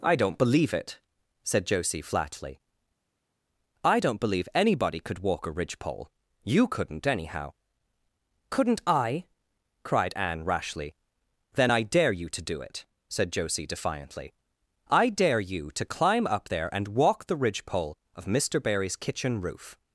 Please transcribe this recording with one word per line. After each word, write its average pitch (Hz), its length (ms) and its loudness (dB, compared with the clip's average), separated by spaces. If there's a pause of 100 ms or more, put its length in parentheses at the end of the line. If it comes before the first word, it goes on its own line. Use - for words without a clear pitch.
"I 175 120 4
don't 98 240 2
believe 131 340 4
it," - 260 -6 (440)
said 98 240 0
Josie 87 340 0
flatly. 73 580 -4 (1200)
"I 202 160 4
don't 139 220 0
believe 95 340 0
anybody 131 460 2
could 92 180 -8
walk 92 280 0
a 82 40 -4
ridgepole. 76 560 -6 (360)
You 185 260 4
couldn't, 78 380 -4
anyhow." 80 440 -4 (1000)
"Couldn't 240 360 2
I?" 143 380 0 (580)
cried 95 320 0
Anne 85 300 -2
rashly. 80 500 -2 (600)
"Then 123 160 4
I 117 120 4
dare 143 300 4
you 85 180 -4
to - 120 -8
do 78 200 -6
it," - 240 -14 (240)
said 90 220 -2
Josie 82 340 -4
defiantly. 73 680 -8 (560)
"I 202 200 4
dare 170 300 2
you 90 320 -4
to - 140 -4
climb 208 420 2
up - 220 -2
there 82 280 -2
and 101 220 -2
walk 170 300 4
the 175 100 0
ridgepole 95 580 -2 (220)
of 87 100 -10
Mister 123 320 0
Barry's 101 380 0
kitchen - 440 -4
roof." - 380 -8 (160)